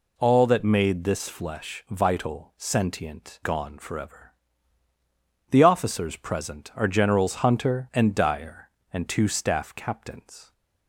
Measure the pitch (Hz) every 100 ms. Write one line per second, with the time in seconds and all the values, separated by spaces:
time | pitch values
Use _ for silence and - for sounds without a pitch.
0 | _ _ 120 123 123 113 104 104 98 90
1 | 87 95 - - 85 78 - - _ 92
2 | 95 90 78 76 - _ - 113 92 -
3 | 82 73 - - - 80 71 71 - 78
4 | 67 - - _ _ _ _ _ _ _
5 | _ _ _ _ _ 131 160 180 - -
6 | 82 - - 82 76 76 - - 107 98
7 | 101 101 92 - 123 120 131 127 127 123
8 | 110 98 80 73 76 - - _ _ 92
9 | 80 - 104 - - 80 - - - 110
10 | - - _ - - _ _ _